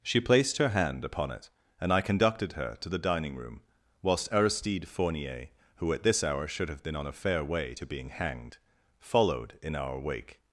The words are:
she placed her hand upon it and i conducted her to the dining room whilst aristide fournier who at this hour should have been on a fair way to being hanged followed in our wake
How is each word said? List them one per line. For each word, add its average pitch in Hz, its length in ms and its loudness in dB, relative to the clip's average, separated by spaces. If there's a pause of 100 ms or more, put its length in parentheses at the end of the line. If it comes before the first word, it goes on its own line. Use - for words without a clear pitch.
she - 160 2
placed 127 380 4
her 143 120 2
hand 80 360 0
upon 69 260 -4
it - 180 -12 (300)
and 90 140 2
i 95 80 4
conducted 104 520 2
her 60 280 -6
to - 80 -10
the 90 100 -2
dining 80 360 -2
room 60 260 -12 (400)
whilst 92 300 2
aristide 104 560 2
fournier 71 600 -4 (280)
who 82 180 -2
at - 100 -4
this 113 200 4
hour 73 240 0
should 82 220 -4
have 73 140 -10
been 78 120 -6
on 73 120 -4
a 69 40 -6
fair 85 320 0
way 73 320 -2
to - 120 -10
being 67 240 -8
hanged 64 480 -6 (420)
followed 78 600 2
in 78 140 -4
our 67 240 -4
wake 67 400 -6 (140)